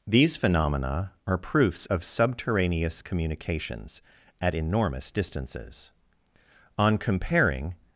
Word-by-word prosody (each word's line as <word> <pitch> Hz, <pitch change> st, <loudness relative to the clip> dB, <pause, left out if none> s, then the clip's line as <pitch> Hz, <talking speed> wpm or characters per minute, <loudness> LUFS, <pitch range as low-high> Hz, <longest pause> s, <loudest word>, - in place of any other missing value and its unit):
These 140 Hz, +9 st, +7 dB
phenomena 80 Hz, -, 0 dB, 0.2 s
are 95 Hz, -1 st, +1 dB
proofs 90 Hz, -, +2 dB
of 90 Hz, -3 st, 0 dB
subterraneous 90 Hz, -9 st, +1 dB
communications 80 Hz, -2 st, -5 dB, 0.4 s
at -, -, 0 dB
enormous 80 Hz, -, -1 dB
distances. 65 Hz, -, -5 dB, 0.9 s
On 105 Hz, +1 st, +4 dB
comparing 90 Hz, -, +1 dB
90 Hz, 90 wpm, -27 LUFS, 80-105 Hz, 0.9 s, These